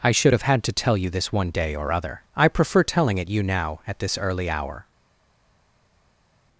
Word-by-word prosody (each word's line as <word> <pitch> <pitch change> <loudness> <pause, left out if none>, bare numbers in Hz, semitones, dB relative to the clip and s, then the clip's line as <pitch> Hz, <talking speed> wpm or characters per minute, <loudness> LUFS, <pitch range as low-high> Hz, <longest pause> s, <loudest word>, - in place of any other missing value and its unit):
I 120 - +5
should 130 +5 +5
have 125 - +2
had 135 -5 +2
to - - -1
tell 120 -5 +1
you 95 -2 -2
this 95 +1 -3
one 100 -5 -1
day 80 -3 -3
or 75 0 -4
other; - - -4
I 150 +2 +7
prefer 175 +3 +3
telling 145 - +1
it 90 -1 -4
you 105 0 -1
now, 85 -4 -3
at 100 - -8
this 95 - -2
early 90 -3 -3
hour. 75 -3 -6
95 Hz, 200 wpm, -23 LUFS, 85-120 Hz, -, I